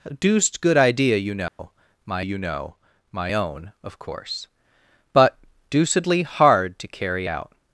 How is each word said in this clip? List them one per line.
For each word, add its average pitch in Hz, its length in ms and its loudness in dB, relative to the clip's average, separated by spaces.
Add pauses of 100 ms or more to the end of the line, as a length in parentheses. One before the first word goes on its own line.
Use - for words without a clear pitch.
A 143 120 -12
deuced 208 460 0
good 170 160 4
idea, 127 400 4
you 101 180 -2
know 90 360 -10 (360)
my 95 180 -6
you 95 180 -6
know 76 380 -8 (380)
my 90 180 -6
own, 90 400 -6 (100)
of - 160 -16
course - 520 -12 (640)
but 131 260 4 (300)
deucedly 175 540 0
hard 107 540 2
to - 100 -16
carry 92 420 -6
out. 80 260 -8 (200)